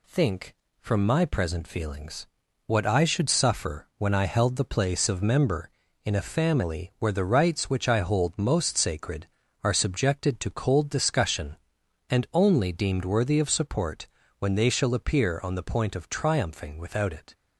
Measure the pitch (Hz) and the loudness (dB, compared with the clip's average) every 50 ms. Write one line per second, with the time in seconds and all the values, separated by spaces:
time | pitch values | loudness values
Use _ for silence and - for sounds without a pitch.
0 | _ _ - 190 165 113 95 92 - - _ _ _ _ _ _ _ - 117 104 | _ _ -2 0 0 0 0 -4 -8 -16 _ _ _ _ _ _ _ 0 0 2
1 | 101 101 127 160 180 151 - - 92 82 82 82 80 - - 90 80 76 71 73 | 4 2 2 2 2 0 0 -2 0 0 -2 -6 -6 -6 -6 -6 -6 -6 -8 -10
2 | 73 76 - - - _ _ _ _ _ _ _ _ - 113 107 101 104 107 135 | -12 -12 -12 -14 -16 _ _ _ _ _ _ _ _ 0 0 2 2 4 4 4
3 | 160 160 - - 156 127 - - - 123 104 - - - - - - _ _ _ | 4 2 2 0 0 0 0 2 2 2 2 0 -4 -6 -8 -8 -12 _ _ _
4 | 104 101 101 98 98 98 - 117 120 123 127 127 139 _ - - 98 92 90 - | 0 2 2 2 2 2 2 2 2 2 2 -2 -4 _ 0 0 0 0 0 0
5 | - - 98 90 95 107 123 147 147 104 87 78 - - _ _ _ _ _ _ | 0 -2 0 0 0 2 4 4 4 2 0 -2 -6 -12 _ _ _ _ _ _
6 | _ 107 101 101 - - - 160 160 165 160 131 90 82 80 80 87 - _ _ | _ -2 -2 -2 -2 -2 -2 0 0 2 2 2 0 0 -4 -6 -8 -12 _ _
7 | 113 110 95 98 92 90 113 135 165 175 156 - - - 135 123 - - 117 107 | -2 0 0 0 0 2 4 4 4 4 0 -2 -4 -2 -4 -2 0 2 2 2
8 | 90 87 104 95 87 87 - - 101 113 151 175 - - - - - - 80 80 | 2 0 2 2 0 0 0 -2 0 2 2 2 0 -2 -2 -2 -2 -2 -2 -6
9 | - - 82 76 - _ _ _ _ _ _ _ - 107 98 - - 101 92 - | -8 -8 -8 -8 -10 _ _ _ _ _ _ _ -2 0 0 2 0 -2 -2 0
10 | - 135 143 _ - 147 123 - - 101 - - - - 135 147 151 143 - 131 | 0 0 0 _ -2 -2 -2 -2 -8 -8 -8 -4 0 2 2 2 2 0 -2 -2
11 | - - - 131 113 - - - 82 76 78 _ _ _ _ _ _ _ _ _ | -2 0 0 0 0 0 -2 -6 -6 -10 -10 _ _ _ _ _ _ _ _ _
12 | _ _ 127 123 123 _ - 165 196 208 185 127 95 90 87 - 101 95 95 92 | _ _ 0 0 0 _ 2 4 4 6 4 4 2 0 -2 -2 -2 0 0 -2
13 | 90 92 101 110 123 135 151 151 151 - - - 151 _ - - 90 78 80 - | -2 0 0 0 2 2 2 0 0 0 -2 -4 -4 _ -2 -4 -4 -4 -6 -10
14 | - _ _ _ _ _ _ _ - 98 98 104 113 123 - - 143 123 120 117 | -18 _ _ _ _ _ _ _ -2 0 2 2 2 2 2 2 0 0 0 -2
15 | _ - - 147 113 90 82 - - 90 92 90 85 - - 117 110 101 - 90 | _ 0 2 2 2 2 -2 -4 -4 -4 -6 -4 -4 -4 -2 -2 -2 -2 -4 -8
16 | - _ - - - 156 160 156 98 80 80 - - 76 73 78 85 - - 107 | -10 _ -8 -2 0 0 0 0 -2 -2 -6 -10 -12 -12 -10 -12 -12 -6 -4 -2
17 | 104 95 - - _ - - _ _ _ _ | -2 -2 -4 -8 _ -20 -20 _ _ _ _